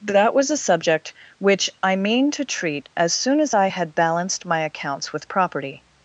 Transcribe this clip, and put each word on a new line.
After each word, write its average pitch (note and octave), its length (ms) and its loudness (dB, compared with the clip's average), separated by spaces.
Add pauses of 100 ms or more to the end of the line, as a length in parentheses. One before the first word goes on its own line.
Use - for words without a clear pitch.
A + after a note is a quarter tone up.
That G#3 300 4
was C4+ 160 2
a D4+ 80 0
subject E3 560 0 (240)
which G3 320 2 (140)
I F#3+ 120 2
mean A3+ 360 0
to C#4+ 120 -6
treat D3+ 540 -6
as E3+ 160 2
soon C#4 260 0
as D4+ 140 0
I G3 160 2
had F3+ 300 -4
balanced E3+ 500 0
my E3 160 -2
accounts D3 500 -6
with - 180 -10
property. D3+ 560 -4 (180)